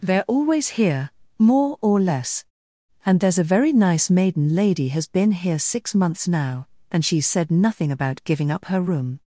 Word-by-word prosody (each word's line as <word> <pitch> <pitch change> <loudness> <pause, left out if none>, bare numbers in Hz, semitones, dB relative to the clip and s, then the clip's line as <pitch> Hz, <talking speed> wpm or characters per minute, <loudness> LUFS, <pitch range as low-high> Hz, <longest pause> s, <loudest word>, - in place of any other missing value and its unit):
They're 190 +1 +1
always 295 +3 +1
here, 150 - -1 0.3
more 270 +6 +3
or 205 -2 +2
less. 140 -10 -2 0.6
And 190 -2 +3
there's 185 -1 +2
a 180 - +3
very 200 - +2
nice 185 - +3
maiden 180 -5 +2
lady 185 -8 +1
has 155 +4 -4
been 195 +3 +1
here 175 -4 -3
six 235 +12 -1
months 185 -2 0
now, 135 -7 -3 0.3
and 165 -4 0
she's 155 -3 +1
said 170 -3 0
nothing 175 -3 +1
about 135 0 -5
giving 155 -2 -2
up 150 - -5
her 185 +1 -2
room. 140 -7 -4
180 Hz, 180 wpm, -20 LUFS, 150-200 Hz, 0.6 s, more